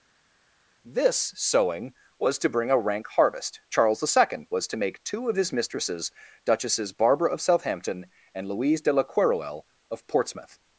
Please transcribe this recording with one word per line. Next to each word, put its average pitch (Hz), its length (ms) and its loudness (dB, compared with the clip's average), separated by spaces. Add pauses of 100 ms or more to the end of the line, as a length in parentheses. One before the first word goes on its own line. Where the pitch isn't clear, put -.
(840)
This - 520 0
sowing 101 560 0 (260)
was 139 200 0
to 160 100 0
bring 120 220 -2
a 135 80 4
rank 104 300 -2
harvest: - 600 0
Charles 110 320 2
the 156 60 -2
Second. 101 420 0
was - 200 -2
to - 100 -6
make - 260 -4
two 240 240 -6
of 202 80 -2
his 185 160 -2
mistresses 110 580 -4 (360)
duchesses 110 480 0
Barbara 143 360 4
of 156 120 -4
Southampton, 95 640 0 (280)
and 98 140 -8
Louise 135 320 0
de 147 140 2
la 139 80 4
Querouel 80 640 -2 (240)
of - 160 -10
Portsmouth. - 520 -4 (200)